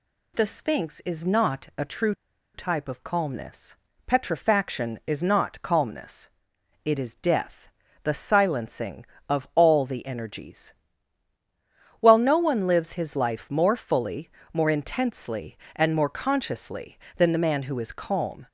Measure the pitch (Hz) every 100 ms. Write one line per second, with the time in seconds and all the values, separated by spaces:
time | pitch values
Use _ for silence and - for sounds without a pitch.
0 | _ _ _ - 208 - - 294 160 -
1 | - 160 170 214 185 135 - - 143 -
2 | 214 202 _ _ _ - - 165 - 127
3 | - 175 151 117 65 - - - _ _
4 | - 254 - 156 - 202 - - 117 113
5 | - 143 180 202 120 - - 170 127 69
6 | - - - _ _ _ _ _ 151 139
7 | 123 - 175 143 - - - _ _ _
8 | 147 143 - 202 196 131 113 - 107 71
9 | - - - 143 - - 165 156 127 127
10 | 135 123 113 - 73 - - _ _ _
11 | _ _ _ _ _ _ _ _ _ _
12 | 226 226 247 320 339 240 185 175 165 -
13 | 160 139 120 113 - 147 180 233 - 143
14 | 110 98 165 - - 160 156 151 - -
15 | 254 - - 110 80 - - - 160 160
16 | 147 - 262 277 - 120 - 98 - -
17 | - - 170 165 165 143 135 127 113 -
18 | - 190 113 139 135